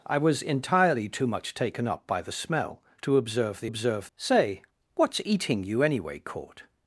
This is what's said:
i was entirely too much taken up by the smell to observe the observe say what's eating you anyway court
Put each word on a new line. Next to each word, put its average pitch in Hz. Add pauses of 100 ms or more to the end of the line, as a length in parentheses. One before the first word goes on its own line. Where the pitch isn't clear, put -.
i 147
was 147
entirely 147
too 131
much 104
taken 120
up 92
by 92
the 95
smell 135 (200)
to 139
observe 110
the 113
observe 110 (100)
say 127 (320)
what's -
eating 165
you 110
anyway 87
court - (240)